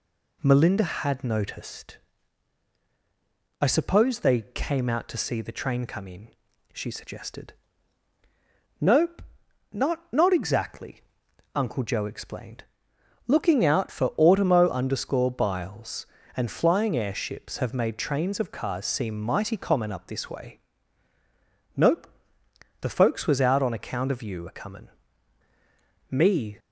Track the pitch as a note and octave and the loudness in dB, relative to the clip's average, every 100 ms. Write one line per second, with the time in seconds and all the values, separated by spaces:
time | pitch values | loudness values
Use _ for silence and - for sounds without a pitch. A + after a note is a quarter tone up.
0 | _ _ _ _ C#3 C#3 E3+ G3 F3 - | _ _ _ _ 4 6 6 4 0 -2
1 | C#3+ C3+ B2 A2 G2+ - - - - - | -4 -2 -2 -2 -2 -6 -14 -16 -18 -20
2 | _ _ _ _ _ _ _ _ _ _ | _ _ _ _ _ _ _ _ _ _
3 | _ _ _ _ _ _ C#3 - - G3 | _ _ _ _ _ _ 0 0 2 4
4 | B3+ A#3+ C3+ B2 G#2 - - C#3 B2 A#2 | 4 2 2 2 -2 -6 -2 0 0 -2
5 | - A#2 - A#2 G#2+ - C3+ B2 B2 - | -4 -8 -4 -4 -6 -6 -4 -4 -4 -8
6 | G2 F2+ A2+ _ _ _ _ - B2 - | -10 -14 -18 _ _ _ _ -10 -8 -8
7 | - - - - - _ _ _ _ _ | -12 -12 -12 -12 -14 _ _ _ _ _
8 | _ _ _ _ _ _ _ _ D#3 C4 | _ _ _ _ _ _ _ _ 4 4
9 | E4+ - - - _ _ _ G3+ C#4+ E4 | 2 -6 -20 -20 _ _ _ -4 -2 -2
10 | _ C4 F#4 F4+ F#3 B2+ - - - - | _ 2 4 4 2 0 0 -10 -16 -16
11 | _ _ _ _ _ C#3+ B2+ - A#2 A2+ | _ _ _ _ _ -4 -2 -2 -2 -2
12 | G#2 - - - A2 A2+ - _ _ _ | -2 -8 -12 -12 -12 -18 -20 _ _ _
13 | _ _ - D4+ E4+ C#4+ D#3+ D#3+ - - | _ _ 0 2 4 4 4 4 0 -2
14 | C3 - D#3+ G3 F#3+ F3+ F3 B2+ C3 C3 | -2 6 6 6 6 6 4 2 -2 -2
15 | - C3 B2+ B2 G#2+ F#2 F#2 G#2 - - | -2 0 0 0 0 0 -6 -10 -12 -14
16 | - _ - - A#2 - E3 F#3+ A3 D3 | -14 _ -12 -4 -4 0 2 2 0 -2
17 | G2+ G2 - - - - A#2+ B2 A2+ A2+ | -2 -6 -8 -10 -10 -6 -4 -2 -4 -4
18 | - C#3+ F3+ G3+ F#3+ - G#2 F#2 - - | -4 -2 -2 -4 -6 -4 -6 -4 -6 -4
19 | A2+ G#2+ G#2+ D3+ A3 G#3+ - C#3 G#2+ F#2+ | -4 -2 -2 -2 -2 -6 0 0 0 -6
20 | - G#2+ - - A#2+ - _ _ _ _ | -8 -10 -8 -12 -12 -18 _ _ _ _
21 | _ _ _ _ _ _ _ - F#3 E4+ | _ _ _ _ _ _ _ 2 2 2
22 | - _ _ _ _ _ - _ B2 - | -8 _ _ _ _ _ -20 _ -8 4
23 | G3+ - - C3+ B2+ C3+ C3 A2+ - B2 | 4 4 -2 2 2 2 0 -4 -6 -4
24 | C3 B2+ G#2+ F2+ F2 - G2 F#2+ - _ | -4 -4 -6 -8 -8 -12 -14 -14 -18 _
25 | _ _ _ _ _ _ _ _ _ _ | _ _ _ _ _ _ _ _ _ _
26 | _ C3 F3+ F3+ G#2+ G2+ _ | _ 2 4 2 -4 -10 _